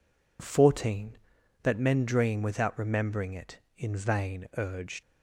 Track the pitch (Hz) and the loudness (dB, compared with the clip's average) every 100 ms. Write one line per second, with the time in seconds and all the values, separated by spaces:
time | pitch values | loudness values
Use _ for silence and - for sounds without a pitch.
0 | _ _ _ - - - 143 139 117 101 | _ _ _ -16 -2 6 6 6 -4 -4
1 | 107 - _ _ _ _ 127 110 131 135 | -8 -16 _ _ _ _ -2 2 2 2
2 | 117 123 117 107 107 104 110 - 107 107 | 2 2 2 0 -2 0 -2 -2 -2 0
3 | 107 104 92 92 - - _ _ 117 101 | 0 -2 -6 -8 -14 -20 _ _ -6 -2
4 | 104 104 95 92 92 - 98 92 90 - | 0 0 -2 -8 -8 -6 -6 -6 -10 -12
5 | _ _ | _ _